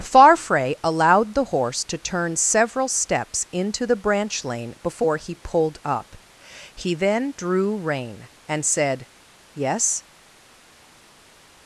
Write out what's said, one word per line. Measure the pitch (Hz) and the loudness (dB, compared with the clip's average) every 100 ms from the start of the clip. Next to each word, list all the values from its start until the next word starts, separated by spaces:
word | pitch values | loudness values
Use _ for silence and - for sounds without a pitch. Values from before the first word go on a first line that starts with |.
Farfrae | - 262 285 330 - 160 127 151 | 6 8 10 8 2 0 0 -2
allowed | 160 160 160 190 220 | -2 4 6 6 4
the | 240 | -2
horse | 262 147 120 - | 0 0 -2 -4
to | - 165 | -8 -8
turn | - 180 170 | -6 -4 -2
several | 165 - 214 226 262 262 | -2 2 2 2 0 -2
steps | - - 156 110 - - | -2 -2 -2 -2 -6 -6
into | 180 196 208 240 | -4 -4 -4 -2
the | |
branch | 233 202 202 214 - | 0 0 0 -2 -6
lane | - 120 117 - | -6 -8 -8 -8
before | 131 - 160 151 | -8 -2 0 0
he | - | -6
pulled | 165 - 170 156 151 | -12 -4 0 0 -4
up. | 147 123 - - - - - - - | -4 -4 -6 -20 -20 -20 -20 -20 -20
He | - 185 | -8 -4
then | 160 196 214 277 - | 0 0 0 -4 -6
drew | 175 185 196 214 | -2 0 0 -2
rein, | 160 143 120 104 117 - - | -4 -6 -8 -14 -20 -20 -8
and | 151 | -4
said | 147 - 143 131 127 - - - - | -2 0 0 -2 -8 -20 -20 -20 -18
"Yes?" | 151 135 202 - - - - - - - - - - - - - - - - - - | -6 -4 0 -2 -4 -10 -20 -20 -20 -20 -20 -20 -20 -20 -20 -20 -20 -20 -20 -20 -20